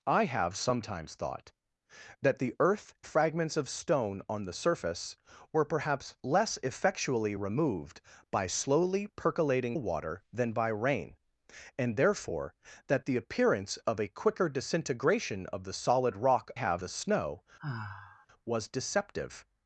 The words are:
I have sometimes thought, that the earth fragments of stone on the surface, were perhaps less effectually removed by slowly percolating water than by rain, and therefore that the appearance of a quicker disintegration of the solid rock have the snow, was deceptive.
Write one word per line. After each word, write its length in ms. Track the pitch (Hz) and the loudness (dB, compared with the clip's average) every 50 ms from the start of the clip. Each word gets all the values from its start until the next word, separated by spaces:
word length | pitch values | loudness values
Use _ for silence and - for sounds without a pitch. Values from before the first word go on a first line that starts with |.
| _ | _
I 180 | - 151 196 226 | 4 4 4 4
have 300 | 156 123 107 87 87 98 | 2 2 0 0 0 0
sometimes 580 | - - - 123 120 107 - 101 85 78 78 - | 0 0 0 0 0 -2 -4 -6 -8 -8 -10 -8
thought, 380 | - 85 67 65 - _ - _ _ _ _ _ _ _ _ - - - - - _ - | -6 -6 -6 -6 -8 _ -18 _ _ _ _ _ _ _ _ -20 -20 -20 -20 -12 _ 2
that 160 | 135 127 - | 2 2 2
the 160 | 135 120 - - | -2 -4 0 2
earth 360 | 143 175 208 208 - - _ _ - | 2 2 2 0 -4 -20 _ _ -20
fragments 520 | - - 160 151 160 147 170 165 156 - | 0 2 2 2 4 2 -2 -2 0 -2
of 120 | 160 139 - | -2 -4 -4
stone 540 | - - - - 165 139 113 101 98 98 - - | -8 -8 0 2 2 2 2 0 -2 -6 -6 -6
on 160 | 107 104 101 | -4 -4 -4
the 80 | 90 | -6
surface, 640 | 87 - - 170 170 - - 85 85 - - - - _ _ - - - - _ | -8 0 0 0 0 2 -2 -4 -4 -4 -8 -12 -12 _ _ -20 -20 -20 -18 _
were 140 | - 156 151 | 0 0 2
perhaps 520 | - 165 147 - 151 143 131 - - - _ | 2 0 -2 0 0 -2 -2 -2 -16 -16 _
less 340 | - 127 151 190 220 - - - | -2 2 4 4 4 2 -2 -4
effectually 720 | - 131 - - - 190 196 - - - 127 113 107 104 | -4 -6 -2 2 2 2 2 2 -2 0 0 2 2 0
removed 720 | 104 98 101 98 104 139 170 143 101 85 71 73 - - _ - - - _ _ | -2 -2 -4 -2 0 2 2 2 0 -2 -4 -10 -16 -20 _ -20 -20 -20 _ _
by 160 | - 107 98 | 0 0 0
slowly 640 | 90 - - - 135 139 160 180 180 190 202 202 - _ | 0 -2 -4 2 2 4 4 4 2 0 -2 -4 -6 _
percolating 600 | - - 165 151 - 160 143 131 131 127 120 | 0 0 0 2 2 2 2 2 2 0 -2
water 520 | 117 165 117 95 82 78 73 80 82 95 _ _ | -4 -2 -2 -2 -2 -2 -4 -6 -8 -8 _ _
than 220 | - 110 123 117 | -2 -2 -2 0
by 160 | 107 117 113 113 | 0 0 0 0
rain, 480 | 110 104 113 135 143 104 69 58 - _ _ _ _ _ _ - - - - - _ - | 0 0 0 0 0 0 -4 -8 -14 _ _ _ _ _ _ -20 -20 -20 -20 -10 _ -2
and 180 | 127 120 110 | 0 0 2
therefore 580 | 104 147 196 208 - - - 90 73 69 73 _ _ _ - - - _ - | 4 4 4 2 0 -4 -6 -4 -4 -4 -6 _ _ _ -20 -20 -20 _ 0
that 180 | 139 131 - | 0 0 2
the 100 | - 127 | 0 -2
appearance 600 | 120 - _ - - 247 226 143 101 98 - - - _ | -2 -2 _ 0 2 4 4 4 2 -2 -6 -10 -2 _
of 120 | - 113 104 | -2 0 0
a 140 | 107 95 | -2 -4
quicker 380 | _ - - 214 214 - 196 156 | _ 0 0 0 2 2 -2 0
disintegration 960 | 131 131 113 - - 165 147 - 135 117 127 151 202 240 - - 113 95 90 | 0 -4 -2 0 -2 -2 0 -2 -4 2 4 4 4 4 0 -4 -6 -6 -6
of 180 | - - 95 92 | -6 -8 -8 -8
the 80 | 95 | -8
solid 460 | 92 - - 139 123 131 127 120 95 95 | -10 -2 2 4 4 4 4 2 0 2
rock 320 | 120 131 127 117 - - - | 4 4 4 4 2 -4 -6
have 300 | 120 120 98 87 90 | -2 0 0 0 0
the 100 | 90 87 | -2 -6
snow, 540 | - - - 190 208 170 87 73 73 - _ _ - - - 147 120 113 107 104 98 98 98 98 - - - _ - _ _ | -8 -6 -2 0 0 0 0 -2 -4 -6 _ _ -18 -10 -8 -6 -6 -6 -8 -10 -12 -14 -18 -20 -20 -20 -20 _ -20 _ _
was 240 | 113 117 113 107 - | -2 -2 -2 -2 -4
deceptive. 760 | - 131 - - - 202 202 - _ - 69 62 - - - _ _ _ _ | -6 -6 -6 0 0 0 -2 0 _ -6 -6 -6 -8 -18 -20 _ _ _ _